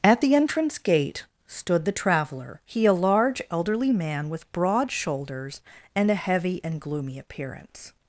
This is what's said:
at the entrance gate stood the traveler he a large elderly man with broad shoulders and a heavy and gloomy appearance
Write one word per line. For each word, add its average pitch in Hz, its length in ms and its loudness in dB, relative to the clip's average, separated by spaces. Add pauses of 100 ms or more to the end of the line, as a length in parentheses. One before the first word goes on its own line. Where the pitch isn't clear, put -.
at 214 200 6
the 277 120 4
entrance 302 440 2
gate 156 480 0 (200)
stood - 380 -2
the 156 80 -2
traveler 151 720 -2
he 220 220 0
a 202 80 8
large 202 480 2 (100)
elderly 214 400 0
man 151 380 -2
with 160 220 -10
broad 202 400 0
shoulders 139 680 -6 (340)
and 208 160 2
a 208 40 4
heavy 185 500 0
and 165 160 -6
gloomy 139 380 -6
appearance - 760 -14 (160)